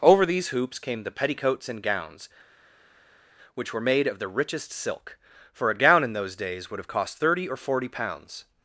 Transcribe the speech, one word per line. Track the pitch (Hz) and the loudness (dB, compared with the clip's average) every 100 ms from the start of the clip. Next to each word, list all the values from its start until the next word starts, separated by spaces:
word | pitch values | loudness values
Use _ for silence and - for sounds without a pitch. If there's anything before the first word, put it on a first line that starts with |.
Over | 156 196 | 10 8
these | 175 185 - | 6 2 0
hoops | 127 127 - | -2 -2 -6
came | - 117 | -6 -6
the | 101 | -6
petticoats | - 147 143 135 131 - | -4 -4 0 0 0 -6
and | 113 | -4
gowns, | 104 98 80 78 - - - _ _ _ _ _ _ - _ - - | -2 -2 -4 -14 -20 -20 -20 _ _ _ _ _ _ -20 _ -20 -16
which | - 117 | -10 -6
were | 113 | -2
made | 120 135 135 | 2 2 0
of | 98 | -2
the | 98 | -4
richest | 98 147 156 - | -4 -4 -6 -8
silk | - - 85 - - _ - - | -6 -6 -6 -12 -20 _ -20 -20
for | - 117 | -2 -2
a | 104 | 4
gown | 139 170 | 6 6
in | 127 | 4
those | 107 98 95 | -4 -6 -6
days | 95 90 87 | -6 -6 -8
would | 98 | -10
have | 92 | -4
cost | 107 95 - | -4 -4 -2
thirty | 156 175 180 | 0 0 -4
or | 131 | -6
forty | - 131 127 | -2 -2 -2
pounds. | - 110 76 - - - _ | -6 -6 -8 -14 -18 -18 _